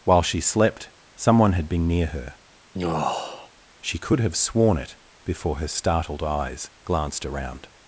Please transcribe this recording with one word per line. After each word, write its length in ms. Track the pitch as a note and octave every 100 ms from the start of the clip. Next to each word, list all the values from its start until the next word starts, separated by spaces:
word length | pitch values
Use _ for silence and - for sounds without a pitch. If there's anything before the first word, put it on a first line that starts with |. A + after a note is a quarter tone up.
While 200 | - F2+
she 180 | F2 F2+
slept 480 | - G#2+ G#2+ - - _ _
someone 380 | - - A2+ G#2
had 160 | F2 D#2
been 180 | F2 E2
near 200 | E2+ D#2+
her; 300 | C#2+ B1+ - _ _ _ F#2+ F2 D#2 D2 - - - - _ _ _
she 200 | - -
could 200 | - C#3
have 160 | A2
sworn 420 | - - A2+ A2+ E2
it 200 | C2 - _ _
before 360 | - F2 E2+ C#2+
her 100 | D2+
startled 560 | - F#2+ E2+ D#2 D2
eyes 460 | D#2 D2+ C2+ B1+ - _
glanced 420 | - E2+ D2 -
around. 440 | C#2 C#2 C2 B1+ - _